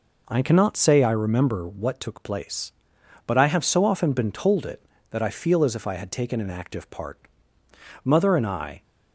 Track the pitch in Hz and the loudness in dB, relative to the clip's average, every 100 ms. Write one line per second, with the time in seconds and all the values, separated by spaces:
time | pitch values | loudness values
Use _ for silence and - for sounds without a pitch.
0 | _ _ _ 117 131 175 208 - - 147 | _ _ _ -2 4 4 4 2 4 6
1 | 120 110 107 113 139 101 87 98 113 - | 4 2 2 2 2 0 -8 -4 -6 -4
2 | - - - 101 - - - _ _ _ | -12 -12 -8 -8 -6 -12 -12 _ _ _
3 | _ - - 120 143 170 - 180 208 190 | _ -16 0 2 4 2 0 2 2 2
4 | 160 123 110 - 190 202 78 - _ _ | 0 0 -2 -2 0 0 -4 -12 _ _
5 | _ 113 107 - 165 170 139 107 104 90 | _ -4 -4 -4 0 2 2 0 -6 -8
6 | 92 - 123 117 98 90 90 87 - - | -8 -6 -4 -4 -4 -8 -8 -12 -10 -12
7 | 76 - _ _ _ _ _ - - - | -12 -14 _ _ _ _ _ -20 -20 -8
8 | 131 156 196 170 110 87 73 76 _ _ | 2 2 4 2 0 -4 -6 -12 _ _
9 | _ | _